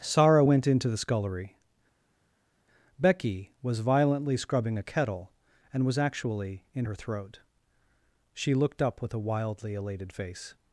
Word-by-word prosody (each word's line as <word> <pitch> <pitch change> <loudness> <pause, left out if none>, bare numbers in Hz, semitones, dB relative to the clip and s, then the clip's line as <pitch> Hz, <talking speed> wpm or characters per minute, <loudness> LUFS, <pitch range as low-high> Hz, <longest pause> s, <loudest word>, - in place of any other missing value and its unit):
Sara 155 -1 +7
went 140 -1 +6
into 130 -2 +3
the 110 - -1
scullery. 100 -4 -3 1.4
Becky 115 - +1
was 120 -3 -2
violently 140 +2 +3
scrubbing 115 -5 -1
a 100 - -6
kettle, 95 -3 -3 0.4
and 130 0 +1
was 130 +1 0
actually 105 -9 -3
in 125 -2 -4
her 105 -3 -5
throat. 100 +2 -9 0.9
She 140 - 0
looked 145 +2 +1
up 130 -3 -1
with 120 0 -7
a 115 - -3
wildly 110 0 -4
elated 100 -2 -8
face. 90 -1 -11
115 Hz, 140 wpm, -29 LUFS, 100-135 Hz, 1.4 s, Sara